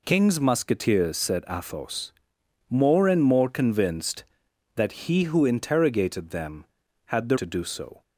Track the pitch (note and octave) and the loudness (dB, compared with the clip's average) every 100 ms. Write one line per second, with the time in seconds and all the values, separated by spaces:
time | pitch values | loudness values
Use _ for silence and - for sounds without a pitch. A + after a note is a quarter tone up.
0 | - F3+ G3+ E3 C3+ B2 - A2+ - G2+ | 0 2 2 2 0 0 -2 -2 2 2
1 | E2+ - - F2+ - F2 - D#2 C2 - | 0 -2 -2 -4 -4 -10 -8 -12 -10 -12
2 | - _ _ _ _ _ _ B2+ C#3 E3+ | -14 _ _ _ _ _ _ 2 4 4
3 | F#3+ F3+ C3+ B2+ B2+ C#3 B2 G#2+ F#2+ E2 | 4 4 4 4 2 0 0 2 0 -2
4 | - - - _ _ _ _ - G#2+ - | -8 -10 -14 _ _ _ _ -4 -4 -4
5 | - F3+ E3+ E3 C3+ A#2+ - D#3 D#3+ A2 | -2 0 2 2 2 0 0 0 2 2
6 | F#2 - E2+ F2 D#2 D2+ - _ _ _ | -2 -4 -8 -8 -8 -12 -20 _ _ _
7 | _ A2+ A#2 B2+ F2 F#2 E2+ - B1 - | _ -6 -2 -2 -2 -6 -6 -10 -12 -16
8 | _ | _